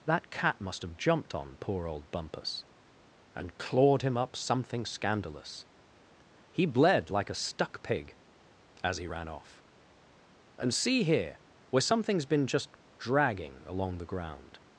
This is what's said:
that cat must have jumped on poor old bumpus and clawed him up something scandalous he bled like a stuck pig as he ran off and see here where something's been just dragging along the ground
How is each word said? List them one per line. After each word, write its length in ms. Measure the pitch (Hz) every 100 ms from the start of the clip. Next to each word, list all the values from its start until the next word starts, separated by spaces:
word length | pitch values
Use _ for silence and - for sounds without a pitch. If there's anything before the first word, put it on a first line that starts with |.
that 260 | - 170 -
cat 280 | - 170 -
must 220 | 95 -
have 160 | 87 82
jumped 380 | 165 165 -
on 220 | 85 69 67
poor 280 | - 95 82
old 220 | 76 76
bumpus 540 | 87 80 - - - - - - - - - -
and 240 | - 90 -
clawed 460 | - 127 139 139
him 140 | 135 120
up 200 | 127 -
something 480 | - 127 120 120
scandalous 800 | 107 - 104 107 87 73 - - - - - - - - - - -
he 140 | -
bled 460 | 175 120 165 160 82
like 180 | 101 98
a 60 |
stuck 480 | 98 - - 175 -
pig 320 | - 101 73 - - - - - - -
as 140 | 92 85
he 100 |
ran 240 | 87 82 80
off 340 | 76 - - - - - - - - - - - -
and 140 | 127
see 300 | - 240 254
here 360 | 165 143 80 - - - -
where 100 | 127
something's 440 | - - 214 196
been 220 | 135 151 131
just 240 | 139 - - - -
dragging 600 | 113 139 139 98 73 67 73
along 320 | 92 95 87
the 60 |
ground 540 | 85 95 82 69 67 69 -